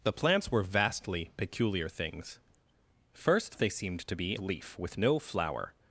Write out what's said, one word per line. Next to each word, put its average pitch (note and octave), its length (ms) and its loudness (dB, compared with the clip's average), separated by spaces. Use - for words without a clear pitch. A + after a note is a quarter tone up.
The G#2+ 100 4
plants F#3 380 2
were A2 120 4
vastly F#2 720 0
peculiar F#2+ 500 0
things. - 520 -8
First - 460 2
they G#2+ 100 4
seemed F#2 380 -4
to - 80 -2
be F2 240 -2
leaf F#2+ 380 -4
with - 200 -4
no C3+ 240 2
flower. D2 520 -2